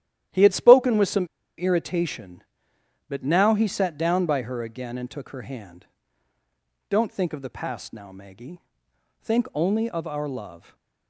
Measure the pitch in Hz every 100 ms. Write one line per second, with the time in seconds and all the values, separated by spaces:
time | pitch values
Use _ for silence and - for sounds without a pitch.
0 | _ _ _ - 196 - - 262 254 214
1 | 202 196 180 _ _ - 180 175 - 175
2 | 170 - 95 90 _ _ _ _ _ _
3 | _ 139 131 175 208 214 214 - 185 151
4 | 165 180 170 143 117 123 113 113 123 123
5 | 123 151 - 131 110 127 95 87 _ _
6 | _ _ _ _ _ _ _ _ _ 202
7 | 226 - 175 147 135 - 165 117 - 110
8 | 101 95 98 98 123 180 _ _ _ _
9 | _ _ - 226 233 - 180 220 226 170
10 | 156 147 151 127 101 85 - _ _ _